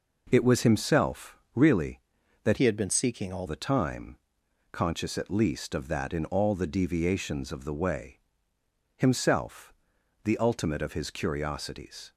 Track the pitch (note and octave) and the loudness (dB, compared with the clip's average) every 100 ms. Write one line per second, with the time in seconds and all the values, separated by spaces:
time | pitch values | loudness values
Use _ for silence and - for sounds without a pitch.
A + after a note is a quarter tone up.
0 | _ _ - B2 B2 B2 A#2+ G#2+ - D3 | _ _ 2 4 6 6 6 4 4 2
1 | D2 - - - _ A#2 D#3 G#2 C#2 B1+ | 2 -4 -16 -20 _ 4 4 4 0 -8
2 | _ _ _ _ A2+ G#2 B2+ G#2 F#2+ - | _ _ _ _ 0 4 4 2 -2 0
3 | B2 - F#2+ F#2 F2+ D2+ - C#3 D#2 A#1+ | -2 -2 -8 -6 -6 -8 -2 0 0 -4
4 | A#1 C2 _ _ _ _ _ - F2 E2+ | -14 -18 _ _ _ _ _ -2 -2 -2
5 | E2+ - - G#2 G#2 C2 - D#2+ C2+ D2+ | -4 -6 -4 0 0 0 -6 -8 -4 -4
6 | C2 E2+ D#2 F#2+ G#2 F#2+ F2 F#2+ F2+ E2+ | -4 -4 -2 0 0 -2 -2 -2 -2 0
7 | E2+ F#2+ - D2 C2 D2 C2+ D2 F#2 C#2+ | 0 -2 -4 -6 -6 -8 -8 -4 -2 -4
8 | A1+ _ _ _ _ _ _ _ _ _ | -8 _ _ _ _ _ _ _ _ _
9 | C3 B2 - A2 A#1 - - _ _ _ | 2 4 2 2 -2 -14 -20 _ _ _
10 | _ _ G#2+ A2 A2+ A#2 F2+ C#2+ D2+ D#2 | _ _ -2 2 2 2 -2 -2 -4 -4
11 | D2 - F2 D2 D2+ C#2+ - C#2 - - | -6 -4 -4 -2 -4 -6 -8 -12 -14 -18
12 | - | -18